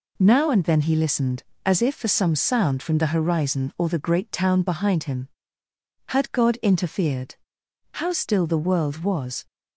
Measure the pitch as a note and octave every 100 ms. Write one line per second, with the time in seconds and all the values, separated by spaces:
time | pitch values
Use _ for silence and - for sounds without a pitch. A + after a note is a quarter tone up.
0 | _ _ F#3+ B3+ D#4 A3+ E3+ D#3 D3+ D#3
1 | D#3 - C3 B2+ - - - F3+ A#3+ -
2 | A3 - F3 D#3 - B3 E3 C3+ - D#3
3 | D3+ D#3+ D#3+ E3+ C#3+ C3+ C3 - E3+ E3
4 | E3 E3+ - - F#3 F#3 F3+ D#3+ G3+ F3
5 | D3 B2+ C3 _ _ _ _ _ _ _
6 | - C4+ - - A#3 A#3 G#3 F#3 E3+ -
7 | D#3+ C3 B2+ - _ _ _ _ _ -
8 | E4+ F4 - G3 E3 D#3+ E3+ F3+ D3 D3+
9 | F3+ F3 B2+ - - _ _